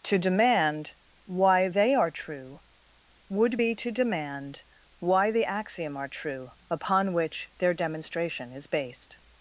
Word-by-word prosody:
To 200 - +2
demand 185 -6 +3 0.3
why 185 0 +4
they 205 +7 +3
are 245 -11 +4
true, 140 -4 -10 0.7
would 230 +5 +1
be 230 -1 +2
to 240 +3 -4
demand 150 - -3 0.4
why 190 +4 +3
the 230 0 +2
axiom 170 -8 -3
are 140 0 -6
true 130 -3 -7 0.2
upon 190 +3 +1
which 165 -2 -2
their 180 -1 +3
demonstration 160 -5 -4
is 140 +2 -6
based. 130 -4 -3
175 Hz, 135 wpm, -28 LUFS, 150-200 Hz, 0.7 s, why